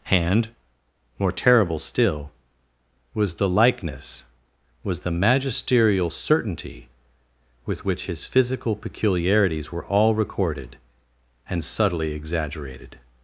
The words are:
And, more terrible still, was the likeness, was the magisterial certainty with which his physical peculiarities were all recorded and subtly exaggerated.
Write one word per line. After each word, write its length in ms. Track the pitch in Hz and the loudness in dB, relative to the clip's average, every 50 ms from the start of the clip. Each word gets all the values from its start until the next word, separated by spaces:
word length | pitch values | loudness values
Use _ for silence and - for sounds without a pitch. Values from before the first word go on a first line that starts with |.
| _ - | _ 0
And, 400 | 101 90 82 85 95 113 110 113 - _ _ _ _ _ _ _ _ _ _ _ _ - | 0 2 2 2 2 2 0 -2 -10 _ _ _ _ _ _ _ _ _ _ _ _ -2
more 120 | 98 92 | -2 -2
terrible 480 | 87 - - 127 123 117 101 85 82 76 | -2 2 4 6 6 6 4 2 -2 -4
still, 520 | - - - - 120 98 78 76 73 73 _ _ _ _ _ _ _ _ _ _ _ _ _ _ _ _ _ | -4 -4 0 2 2 2 2 -2 -8 -12 _ _ _ _ _ _ _ _ _ _ _ _ _ _ _ _ _
was 220 | 110 107 92 - | -2 -2 -2 0
the 140 | - 101 92 | -2 0 2
likeness, 760 | 90 101 113 127 123 - - 76 71 71 - - - - - _ _ _ _ _ _ _ _ _ _ _ - | 4 4 4 4 2 0 -8 -8 -8 -8 -12 -12 -12 -14 -16 _ _ _ _ _ _ _ _ _ _ _ -4
was 180 | 101 90 82 | -4 -4 -2
the 100 | - 90 | -2 -4
magisterial 960 | 85 85 95 110 127 139 131 135 120 - - - 131 120 113 107 101 92 90 82 | -2 2 2 2 2 2 0 -4 -4 -4 -2 2 2 4 4 4 2 2 0 -2
certainty 800 | - - - - 151 160 - 110 85 - - 69 - - - - _ _ _ _ _ _ _ _ _ _ _ _ _ _ _ | -4 -6 0 2 0 2 2 -4 -6 -6 -8 -12 -14 -14 -18 -20 _ _ _ _ _ _ _ _ _ _ _ _ _ _ _
with 180 | - 95 - - | -6 -6 -2 -2
which 220 | 98 90 - - | -2 -2 -2 -4
his 180 | - 87 80 - | -6 -6 -6 -8
physical 520 | - - 131 127 117 127 123 - 117 104 | 0 2 2 2 2 -4 -4 -2 -4 -4
peculiarities 960 | - - 101 - - - 104 92 90 85 90 101 107 101 90 80 78 76 - | -2 -6 -10 -6 0 0 2 2 2 2 4 4 4 4 2 0 -2 -6 -6
were 120 | 82 85 - | -8 -8 -4
all 280 | - 98 101 107 110 110 | 0 2 4 4 4 4
recorded 640 | 107 107 - - - 95 85 76 73 65 64 - - _ _ _ _ _ _ _ _ _ _ _ _ _ - | 2 -2 -2 -2 -2 0 0 -2 -4 -8 -12 -16 -20 _ _ _ _ _ _ _ _ _ _ _ _ _ -6
and 160 | 92 82 78 | -4 -4 -4
subtly 480 | - - - 110 98 87 80 80 78 | -4 0 2 2 2 2 0 -2 -2
exaggerated. 840 | 76 76 73 73 85 80 78 76 78 80 71 67 65 64 - - - - _ _ _ _ | -4 -6 -6 -4 -2 -2 -2 -4 -6 -8 -10 -10 -12 -14 -16 -18 -20 -20 _ _ _ _